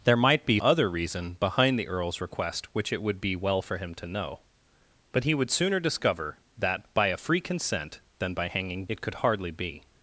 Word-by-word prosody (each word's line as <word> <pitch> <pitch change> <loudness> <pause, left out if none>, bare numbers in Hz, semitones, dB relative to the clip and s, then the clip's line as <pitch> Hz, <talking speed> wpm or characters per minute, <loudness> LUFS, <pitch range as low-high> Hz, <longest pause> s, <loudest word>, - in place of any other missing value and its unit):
There 120 -1 +7
might 135 +5 +6
be 110 -3 +6
other 155 +4 +5
reason 85 +1 -4
behind 125 +6 +4
the 110 - -3
earl's 90 -1 -3
request - - -4
which - - -1
it - - -2
would 105 -3 -2
be 95 -3 0
well 95 +1 0
for 95 - -5
him 90 -3 -8
to 85 - -11
know; 90 -4 -6 0.7
but 130 0 +1
he 155 +1 +4
would 130 -3 0
sooner 190 +2 +4
discover 90 - 0 0.2
that - - 0
by - - +5
a - - -1
free 170 +3 +1
consent 115 - -3 0.2
than 90 0 -3
by 85 0 -2
hanging 95 0 -3
it - - -4
could - - -5
hardly 95 -6 0
be! 85 +1 -7
95 Hz, 210 wpm, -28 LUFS, 90-130 Hz, 0.7 s, There